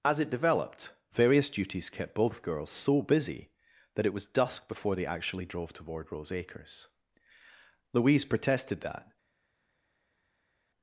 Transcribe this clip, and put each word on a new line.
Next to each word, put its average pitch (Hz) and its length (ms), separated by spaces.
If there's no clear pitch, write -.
As 143 160
it 156 120
developed, 127 640
various 135 360
duties - 440
kept - 240
both 110 260
girls 78 300
so 143 320
busy 139 480
that 104 120
it 98 80
was 101 120
dusk - 420
before - 280
they 90 100
actually 85 400
drove 85 280
toward 80 380
Rose 76 200
Acres. - 560
Louise 131 320
protested 123 560
that - 300